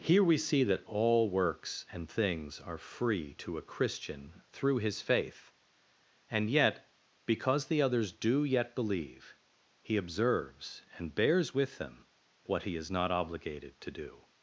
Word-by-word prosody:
Here 190 +5 +6
we 165 -5 +5
see 150 -3 +3
that 100 -5 +1
all 115 +1 +3
works 90 -4 -1
and 85 -2 -9
things 85 -10 -2
are - - -8
free 100 -12 -3
to - - -7
a - - -5
Christian 70 -1 -5
through 140 -1 +1
his 110 -3 -1
faith; - - 0 0.8
and 110 0 +1
yet, 145 +3 +4 0.4
because 130 +5 +1
the 155 -3 +2
others 120 -8 +2
do 130 +10 +2
yet 120 -3 0
believe, 85 - -4 0.5
he 110 - -1
observes 85 -5 -1
and 85 -3 -8
bears 175 0 +3
with 135 0 0
them - - -10 0.4
what - - -1
he 85 - -4
is 80 -1 -7
not 90 -1 0
obligated 85 -4 -4
to - - -9
do. - - -12
110 Hz, 155 wpm, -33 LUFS, 85-130 Hz, 0.8 s, Here